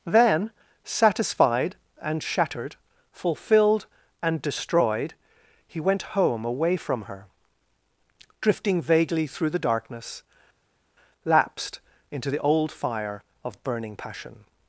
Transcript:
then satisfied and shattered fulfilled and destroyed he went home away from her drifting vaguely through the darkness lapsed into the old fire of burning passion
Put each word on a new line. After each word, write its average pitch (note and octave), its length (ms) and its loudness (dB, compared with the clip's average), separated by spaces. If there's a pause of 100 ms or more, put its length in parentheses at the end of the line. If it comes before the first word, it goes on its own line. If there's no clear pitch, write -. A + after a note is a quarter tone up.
then G#3 440 4 (340)
satisfied D3 920 2 (260)
and D#3 220 -4
shattered C#3 520 -4 (360)
fulfilled G#3+ 760 2 (360)
and E3 200 0
destroyed C3+ 720 0 (540)
he - 120 -10
went F#3+ 380 -2
home C3 260 2
away C#3 320 0
from B2 280 -4
her G2 240 -12 (1120)
drifting F#3+ 400 0
vaguely D#3+ 460 2
through D#3 240 -4
the C#3+ 80 -4
darkness A#2 640 -4 (1000)
lapsed - 540 2 (320)
into C3+ 200 -4
the C#3+ 80 -2
old D#3 320 2
fire G#2+ 520 -6 (200)
of A#2 200 -10
burning A2+ 340 -6
passion G#2+ 500 -14 (240)